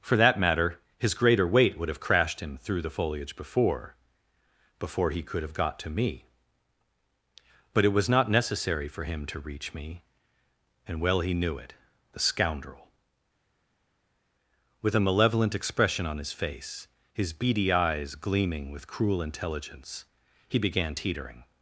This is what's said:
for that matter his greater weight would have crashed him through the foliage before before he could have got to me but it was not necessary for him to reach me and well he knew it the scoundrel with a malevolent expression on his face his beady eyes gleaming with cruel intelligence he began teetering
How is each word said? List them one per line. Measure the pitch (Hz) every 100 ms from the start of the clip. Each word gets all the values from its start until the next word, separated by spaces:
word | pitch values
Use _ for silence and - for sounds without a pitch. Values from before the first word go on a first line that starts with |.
for | - 113
that | 117 101
matter | 90 80 85 - _ _
his | 110
greater | - 123 113 87
weight | 117 113 80
would | 80
have | 78
crashed | - 90 82 -
him | 80 69
through | - 92
the | 80
foliage | - 82 76 71
before | - 76 123 110 65 57 _ _ _ _ _ _ _ _ _
before | 85 - 87
he | 85
could | - 90
have | 76
got | 78 78 -
to | 80
me | 82 117 67 _ _ _ _ _ _ _ _ _ _ _ - _ _ _
but | 110
it | 101
was | 101 98
not | 127 110
necessary | 110 - 104 - 78 73
for | -
him | 80 80 73
to | 80
reach | 73 71 -
me | 73 76 87 _ _ _ _ _ _ _ _ -
and | 82
well | 87 92
he | 87
knew | 87 87 67
it | - - _ _ _
the | -
scoundrel | - - - 71 67 - - _ _ _ _ _ _ _ _ _ _ _ _ _ _ _ _ _ _ _
with | 107
a | 107
malevolent | 98 95 113 113 110
expression | 101 - - 104 - 82
on | 76
his | 73
face | - 78 73 - - - _ _
his | - 92
beady | 78 123 104 92
eyes | 90 85 76 71
gleaming | - 104 98 92 80 69
with | 71 -
cruel | - 107 92
intelligence | 78 76 85 76 - 73 - - - _ _ _ _
he | 123
began | 98 92 80
teetering | 76 101 78 65 58 - _